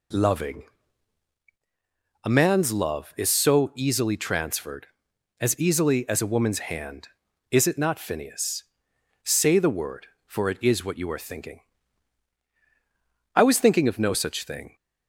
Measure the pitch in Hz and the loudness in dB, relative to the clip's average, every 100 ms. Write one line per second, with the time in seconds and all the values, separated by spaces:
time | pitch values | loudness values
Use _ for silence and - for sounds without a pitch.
0 | _ 101 101 87 73 - - _ _ _ | _ 0 0 0 -6 -10 -18 _ _ _
1 | _ _ _ _ _ _ _ _ _ _ | _ _ _ _ _ _ _ _ _ _
2 | _ _ 110 123 170 196 147 107 80 73 | _ _ 0 4 4 2 0 -2 -2 -4
3 | - - 98 - 151 143 135 127 135 120 | -8 -6 -2 2 4 4 2 -2 -2 0
4 | 113 104 - 90 78 - 76 69 - _ | -2 -2 -2 -4 -4 -8 -10 -14 -16 _
5 | _ _ _ _ 120 - 170 160 156 127 | _ _ _ _ -4 0 0 2 2 0
6 | 120 107 104 117 113 95 - 82 73 71 | 0 -4 0 0 0 -2 -8 -10 -10 -16
7 | - _ _ _ _ 127 175 151 151 - | -20 _ _ _ _ 2 2 -2 -4 -4
8 | - 80 69 - - - _ _ _ _ | -8 -10 -10 -8 -8 -8 _ _ _ _
9 | _ _ - - 151 185 180 92 71 64 | _ _ -2 2 4 4 2 0 -6 -10
10 | - _ _ - 98 92 117 117 92 85 | -20 _ _ -2 -2 2 2 2 -2 -6
11 | 87 78 - 85 - - _ _ _ _ | -6 -6 -8 -12 -14 -18 _ _ _ _
12 | _ _ _ _ _ _ _ _ _ _ | _ _ _ _ _ _ _ _ _ _
13 | _ _ _ - 247 254 233 180 131 110 | _ _ _ 4 6 6 4 4 2 2
14 | 107 95 78 - - 73 71 _ _ _ | 0 0 -4 -6 -10 -12 -14 _ _ _